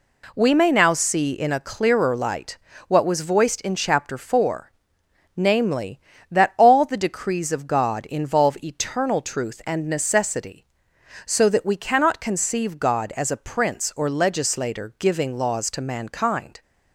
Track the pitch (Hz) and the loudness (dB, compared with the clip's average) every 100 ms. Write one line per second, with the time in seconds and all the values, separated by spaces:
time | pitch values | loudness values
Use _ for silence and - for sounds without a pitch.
0 | _ _ - - 240 294 339 247 170 165 | _ _ -14 0 4 6 4 6 4 4
1 | - 165 143 - 151 139 - - 220 240 | -2 -2 -2 -2 -2 -4 -6 -2 2 2
2 | 139 120 120 90 - - _ - - 185 | 2 0 -2 -4 -10 -18 _ -20 2 2
3 | 165 170 160 190 208 - 190 190 - 143 | 4 -2 0 2 2 0 -6 -4 0 0
4 | - 131 - 247 165 73 - _ _ _ | 0 -12 -2 0 0 -4 -12 _ _ _
5 | _ _ _ - 190 226 226 135 98 117 | _ _ _ -2 2 2 0 -2 -6 -12
6 | _ _ _ 175 190 - 233 262 294 247 | _ _ _ 2 2 6 8 8 2 0
7 | 185 - - 180 156 156 143 143 120 110 | -4 -4 -6 -4 -4 -6 -2 0 0 -4
8 | - 151 151 151 143 143 160 - - 247 | -6 -6 0 4 2 0 -14 -8 -8 -4
9 | 262 185 - 143 117 - - 165 156 151 | -2 -2 -4 -6 -6 -8 -6 -6 -4 -4
10 | - 214 208 - 98 - _ _ _ _ | 0 0 0 -6 -8 -20 _ _ _ _
11 | _ - - - 214 214 196 202 - 262 | _ -20 -8 2 4 4 0 -4 -2 0
12 | 254 - 226 185 - 233 226 151 135 117 | 0 0 -4 -4 -2 -2 -4 -2 0 0
13 | 110 127 139 139 - - 220 110 - - | -4 -6 -4 -6 -6 -2 -2 -2 -8 -4
14 | 147 143 180 170 135 - 123 110 107 _ | -4 0 0 0 -4 -4 -6 -6 -12 _
15 | 190 165 135 123 123 113 - - 131 120 | 0 0 -4 -2 -2 -2 -4 -6 -6 -6
16 | 113 - 233 175 98 - _ _ _ | -8 -4 -2 -4 -8 -20 _ _ _